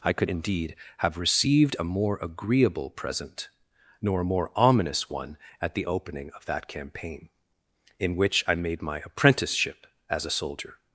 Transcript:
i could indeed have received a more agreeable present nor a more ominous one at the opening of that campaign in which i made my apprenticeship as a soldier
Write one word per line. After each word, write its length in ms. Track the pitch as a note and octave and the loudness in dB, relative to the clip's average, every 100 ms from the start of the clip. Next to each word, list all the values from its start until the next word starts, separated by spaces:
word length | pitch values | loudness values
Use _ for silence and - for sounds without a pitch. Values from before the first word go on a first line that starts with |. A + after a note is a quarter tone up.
i 100 | - | 0
could 160 | F2 F2+ | 0 0
indeed 460 | F2+ F2+ F#2 D#2+ - - - | -2 -2 -2 -4 -10 -20 -2
have 180 | F2 E2 | -2 0
received 600 | F2 - C3+ D3 D3 - | 0 2 4 4 4 2
a 60 | |
more 340 | E2+ F#2 G#2 G2+ | -2 0 0 -2
agreeable 680 | E2 E2 G2+ C3 A#2 D#2+ C2+ | -6 -6 0 4 4 2 -8
present 580 | - C#2 C2+ C#2 - - _ _ _ _ _ | -8 -8 -6 -8 -12 -16 _ _ _ _ _
nor 200 | G#2 F#2 | 0 0
a 40 | |
more 260 | F2+ F#2 E2+ | 2 0 0
ominous 540 | - B2 B2 E2 C#2 - | 6 6 6 2 -4 -6
one 280 | C#2+ C#2 D2+ - - | -8 -8 -12 -20 -6
at 140 | E2+ | -4
the 120 | - F2 | -2 -2
opening 440 | F#2 - C#2+ C#2+ | -4 -4 -10 -10
of 100 | - - | -12 -6
that 200 | D2+ - | -6 -6
campaign 640 | D#2 C#2+ - E2+ C#2+ D#2+ _ _ _ _ _ _ _ | -12 -12 -10 -10 -12 -16 _ _ _ _ _ _ _
in 180 | F2+ F2 | -2 2
which 260 | G2 - - | 2 2 0
i 80 | |
made 280 | E2+ E2+ E2 | -2 -2 -4
my 160 | D#2+ D2+ | -6 -8
apprenticeship 880 | - - C#3+ C3+ - - - - - _ _ | -10 4 6 6 0 -2 -4 -6 -20 _ _
as 160 | D#2 | -4
a 60 | D#2 | -2
soldier 440 | - D2+ D2 - - _ | -4 -4 -8 -14 -18 _